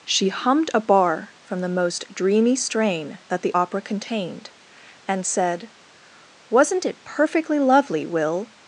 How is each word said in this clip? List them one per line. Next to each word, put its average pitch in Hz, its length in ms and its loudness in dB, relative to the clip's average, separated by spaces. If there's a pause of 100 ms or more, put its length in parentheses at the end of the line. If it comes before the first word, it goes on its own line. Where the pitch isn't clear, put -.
She - 260 -2
hummed 277 440 0
a 214 80 4
bar 190 600 2
from - 180 -8
the 180 100 -4
most 180 440 -4
dreamy 220 420 2
strain 196 720 -2
that 180 140 -2
the - 140 -2
opera 180 280 0
contained, 202 720 -6 (560)
and 190 200 -2
said:" 180 440 -2 (800)
Wasn't 294 360 4
it - 200 -6
perfectly 311 540 -2
lovely, 254 480 2
Will 170 440 -2 (160)